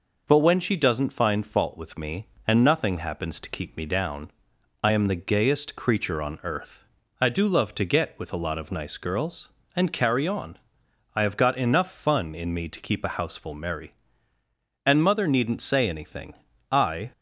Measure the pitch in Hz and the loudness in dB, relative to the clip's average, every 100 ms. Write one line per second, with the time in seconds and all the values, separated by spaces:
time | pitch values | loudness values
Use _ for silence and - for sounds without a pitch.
0 | _ _ _ 151 160 180 - 185 135 117 | _ _ _ 6 6 4 0 2 2 2
1 | 131 - 110 104 104 110 82 - 80 - | -2 2 2 2 0 0 -2 -6 -12 -8
2 | 78 87 110 - - 113 127 160 104 87 | -6 -8 -10 -8 0 4 4 2 -2 -2
3 | 82 73 85 - - - 90 - 80 90 | -6 -6 -6 -8 -10 -10 -10 -8 -4 -2
4 | 90 71 76 _ _ _ _ _ 107 107 | -2 -6 -12 _ _ _ _ _ 2 4
5 | 104 92 - 104 117 143 - - - 110 | 2 0 0 0 2 0 -6 -4 0 0
6 | - 78 73 78 87 73 - - _ _ | 0 -4 -4 -6 -8 -8 -10 -20 _ _
7 | _ _ 127 127 208 175 107 - 90 147 | _ _ 0 2 2 2 0 -2 0 2
8 | - - 90 90 82 80 78 85 73 - | 0 -6 -6 -4 -2 -4 -4 -6 -6 -6
9 | 87 95 160 - - _ _ - 185 - | -4 -2 -4 -8 -14 _ _ -2 -2 0
10 | 117 123 156 202 85 90 _ _ _ _ | 0 2 0 -4 -8 -16 _ _ _ _
11 | _ - 104 98 127 127 123 147 185 - | _ 0 0 4 2 2 2 2 0 -2
12 | - 143 82 80 85 85 82 - - 104 | 0 0 -2 -4 -2 -2 -4 -10 -4 -2
13 | 82 - 85 - 80 76 85 78 78 _ | -2 -4 -6 -6 -10 -8 -6 -6 -10 _
14 | _ _ _ _ _ _ _ _ - 143 | _ _ _ _ _ _ _ _ 2 4
15 | 170 208 185 131 113 117 - 139 110 78 | 4 2 2 2 2 -2 0 0 0 -4
16 | 76 - - - _ _ _ 139 101 80 | -10 -12 -14 -18 _ _ _ 0 2 -2
17 | 113 _ | -8 _